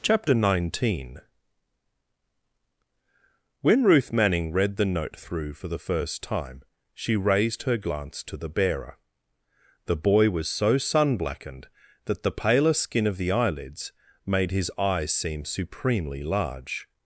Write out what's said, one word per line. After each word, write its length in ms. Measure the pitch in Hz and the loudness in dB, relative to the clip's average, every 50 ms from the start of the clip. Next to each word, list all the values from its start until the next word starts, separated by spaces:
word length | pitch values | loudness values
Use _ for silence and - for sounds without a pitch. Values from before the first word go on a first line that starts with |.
| - | 2
CHAPTER 300 | - 220 214 - 160 131 | 2 0 2 4 2 2
NINETEEN 840 | 113 107 101 95 87 87 82 - - 131 117 95 73 65 62 65 78 - _ _ _ _ _ _ _ _ _ _ _ _ _ _ _ _ _ _ _ _ _ _ _ _ _ _ _ _ _ _ _ _ _ _ _ _ _ _ _ _ _ _ _ _ _ _ _ | 4 4 4 2 2 0 -2 -2 -2 -2 -2 -2 -2 -6 -12 -14 -18 -20 _ _ _ _ _ _ _ _ _ _ _ _ _ _ _ _ _ _ _ _ _ _ _ _ _ _ _ _ _ _ _ _ _ _ _ _ _ _ _ _ _ _ _ _ _ _ _
When 220 | - 147 208 269 254 | 4 4 4 6 6
Ruth 280 | 202 170 143 - - | 6 6 6 4 2
Manning 400 | - 117 107 98 90 85 82 80 | 2 2 4 4 2 2 0 0
read 260 | 80 92 98 101 101 | 2 2 2 2 2
the 80 | 98 104 | 0 0
note 300 | 98 92 85 76 - - | 2 2 0 -2 -4 -8
through 380 | - - - 90 82 78 73 71 | -12 -10 -6 -4 -4 -4 -4 -8
for 140 | - - | -8 -6
the 100 | 85 82 | -6 -6
first 460 | 76 - - 90 80 73 - - - - | -6 -4 -2 -2 -2 -2 -4 -8 -10 -6
time 400 | - 110 87 71 64 65 65 - _ _ _ _ _ | -4 -4 -4 -4 -6 -14 -18 -20 _ _ _ _ _
she 240 | _ - - - 113 | _ -10 -4 -2 -2
raised 480 | 101 95 101 98 101 113 113 - - - | 0 2 2 4 4 2 0 -2 -4 -2
her 140 | 131 123 | -2 -2
glance 460 | 110 95 87 76 73 71 73 - - - | -2 -2 -4 -4 -4 -6 -10 -12 -14 -12
to 120 | - - | -10 -10
the 140 | 73 85 80 | -8 -8 -4
bearer. 480 | 78 101 95 92 80 69 60 64 - _ _ _ _ _ _ _ _ _ _ _ _ _ _ _ _ _ _ | 0 0 0 0 0 -2 -6 -12 -16 _ _ _ _ _ _ _ _ _ _ _ _ _ _ _ _ _ _
The 100 | - 87 | -2 -2
boy 360 | 78 - 101 98 107 110 110 | 0 2 4 6 6 6 4
was 180 | 90 82 78 - | 2 0 -4 -4
so 300 | - - 104 107 123 139 | -4 0 2 2 2 2
sun 380 | - - - 156 151 147 127 | 0 0 2 2 2 2 0
blackened 500 | 90 82 71 67 - - 73 65 65 - - _ _ _ _ _ _ _ | 0 -2 -4 -6 -8 -12 -14 -14 -14 -18 -20 _ _ _ _ _ _ _
that 180 | - 104 - - | -4 -4 -2 -2
the 80 | 98 | -4
paler 420 | - - - 107 117 135 147 160 151 | -2 0 2 2 4 4 4 2 2
skin 320 | - - - - 120 107 | 0 -4 -2 -2 0 0
of 120 | 107 95 | 0 0
the 140 | 92 92 87 | 0 0 0
eyelids 600 | 90 117 123 104 78 71 69 69 76 - - - _ _ _ _ _ _ _ | 2 2 2 0 -2 -4 -10 -12 -12 -14 -14 -14 _ _ _ _ _ _ _
made 240 | 98 98 95 95 87 | 0 0 2 2 2
his 220 | 95 98 90 - - | 0 -2 -2 -2 -2
eyes 380 | - 98 98 92 85 78 - - | 0 0 0 0 0 -2 -2 -4
seem 320 | - - 85 78 76 73 | -4 -4 -4 -4 -6 -6
supremely 800 | - - - 90 - - - - 131 123 101 80 71 69 69 71 | -6 -4 -6 -6 -6 -8 -4 -2 0 0 0 -2 -4 -6 -6 -4
large. 680 | 78 92 101 90 67 64 65 65 - - - - _ _ _ _ | -2 -2 -2 -2 -2 -6 -8 -10 -8 -10 -10 -10 _ _ _ _